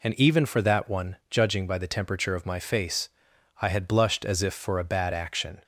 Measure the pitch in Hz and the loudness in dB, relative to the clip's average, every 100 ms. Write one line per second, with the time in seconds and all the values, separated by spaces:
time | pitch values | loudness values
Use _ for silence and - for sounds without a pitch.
0 | 113 107 143 160 139 117 104 104 - 95 | -2 4 6 6 2 2 4 2 0 -4
1 | 92 92 _ - 110 101 92 92 90 - | -4 -8 _ 2 2 2 -2 -2 -2 -4
2 | 95 95 - 90 92 90 - 113 87 - | -4 -4 -2 -2 -4 -6 -2 -2 0 -4
3 | - _ _ _ _ _ 101 101 92 110 | -6 _ _ _ _ _ -2 0 2 2
4 | 110 - 104 92 95 - - 92 87 95 | 4 0 -2 -2 -2 -4 -4 -2 0 -2
5 | 90 85 82 - - 90 | -2 -4 -6 -8 -8 -12